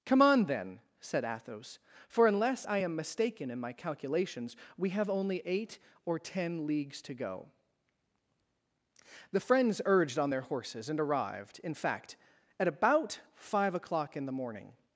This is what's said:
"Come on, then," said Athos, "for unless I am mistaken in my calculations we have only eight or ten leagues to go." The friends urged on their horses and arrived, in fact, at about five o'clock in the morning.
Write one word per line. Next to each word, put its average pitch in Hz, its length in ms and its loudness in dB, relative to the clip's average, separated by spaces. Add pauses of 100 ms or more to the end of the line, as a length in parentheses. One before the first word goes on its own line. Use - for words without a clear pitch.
"Come 262 160 6
on, 277 240 8
then," 95 360 -4 (180)
said - 240 -4
Athos, 113 540 -8 (300)
"for 233 180 4
unless 220 400 2
I 208 120 -2
am 180 180 0
mistaken 165 560 -2
in 123 100 -6
my 120 120 -6
calculations 143 840 -4 (200)
we 185 140 0
have 202 200 0
only 190 340 0
eight 196 340 -4 (280)
or 165 140 0
ten 170 460 -4
leagues 147 360 -2
to 143 120 -12
go." 107 360 -6 (1800)
The 190 80 2
friends 247 460 4
urged 170 320 6
on 143 140 2
their 131 120 0
horses 120 460 -6
and 156 100 -2
arrived, 110 640 -2
in 165 120 -4
fact, - 420 -4 (420)
at 180 100 2
about 240 520 2 (140)
five 202 400 0
o'clock 160 420 -4
in 139 100 -6
the 131 60 -6
morning. 113 440 -8 (180)